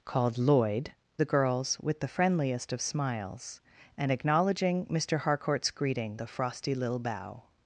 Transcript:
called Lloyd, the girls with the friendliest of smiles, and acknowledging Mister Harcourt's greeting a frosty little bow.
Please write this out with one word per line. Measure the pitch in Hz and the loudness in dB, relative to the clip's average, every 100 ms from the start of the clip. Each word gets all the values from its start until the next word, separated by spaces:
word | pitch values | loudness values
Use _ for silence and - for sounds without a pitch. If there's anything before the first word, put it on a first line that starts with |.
called | - 135 123 117 | 0 2 2 2
Lloyd, | 123 139 110 107 151 _ _ - | 4 6 4 0 -4 _ _ -2
the | |
girls | 151 143 131 127 131 - | 2 4 2 0 -2 -4
with | 147 151 | -2 -2
the | 135 | -4
friendliest | - 185 175 135 123 - | 0 2 2 0 -2 -4
of | 123 | -6
smiles, | - 151 139 117 95 120 - - _ - - - | -4 -2 -2 -4 -6 -10 -14 -18 _ -20 -20 -4
and | 139 | 0
acknowledging | 131 151 156 190 190 185 180 - | 0 4 4 4 2 2 0 0
Mister | 160 - 156 | -2 0 0
Harcourt's | 151 147 - 143 - | 2 0 2 0 -2
greeting | - 139 123 110 107 | -2 -2 0 -4 -6
a | 117 | -8
frosty | - 127 - - | -4 -4 -4 -4
little | 131 120 123 | -2 0 -2
bow. | 120 104 95 117 _ _ | -4 -6 -8 -12 _ _